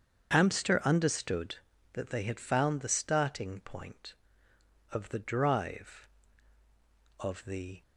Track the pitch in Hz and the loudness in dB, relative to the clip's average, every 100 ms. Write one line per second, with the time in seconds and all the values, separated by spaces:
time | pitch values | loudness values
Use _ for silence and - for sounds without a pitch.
0 | _ _ _ 147 190 - - 185 143 165 | _ _ _ 6 6 2 0 2 4 4
1 | 160 - - 87 85 - _ _ _ - | 4 0 -2 -4 -4 -12 _ _ _ -10
2 | - 120 104 117 - 127 147 147 127 - | -6 -4 -4 -6 0 2 2 0 -2 -4
3 | - 156 143 - 95 95 - 92 92 - | 2 2 2 -2 -8 -8 -10 -12 -12 -14
4 | - - _ _ _ _ _ _ _ 113 | -20 -20 _ _ _ _ _ _ _ -6
5 | 101 110 101 120 143 127 85 - - - | -4 -8 -2 2 4 2 0 -10 -16 -20
6 | - _ _ _ _ _ _ _ _ _ | -20 _ _ _ _ _ _ _ _ _
7 | _ - 98 92 98 95 92 95 _ | _ -8 -6 -6 -8 -8 -8 -12 _